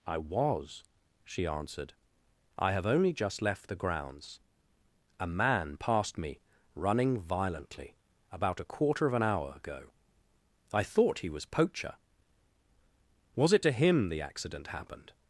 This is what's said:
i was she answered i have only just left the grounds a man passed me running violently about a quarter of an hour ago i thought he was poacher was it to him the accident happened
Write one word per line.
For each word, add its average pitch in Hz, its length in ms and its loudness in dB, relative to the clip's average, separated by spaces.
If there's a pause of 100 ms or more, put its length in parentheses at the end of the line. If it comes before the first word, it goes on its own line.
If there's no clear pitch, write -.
i 82 100 -2
was 87 640 -2 (400)
she - 220 -4
answered 76 480 -6 (640)
i 95 140 2
have 95 140 0
only 170 260 4
just 104 300 -4
left 104 260 -2
the 101 80 -6
grounds 73 640 -6 (800)
a 92 80 -2
man 87 480 2
passed 107 420 0
me 76 220 -6 (340)
running 117 460 2
violently 85 760 -4 (340)
about 92 300 -2
a - 40 -8
quarter 147 420 0
of 127 60 2
an 117 100 2
hour 85 320 0
ago 69 360 -12 (800)
i 107 120 2
thought - 380 4
he 87 100 -4
was 76 160 -8
poacher - 500 -2 (1400)
was 156 180 6
it 208 120 6
to 151 100 4
him 131 380 4
the 78 100 -2
accident 73 480 -8
happened - 460 -12 (160)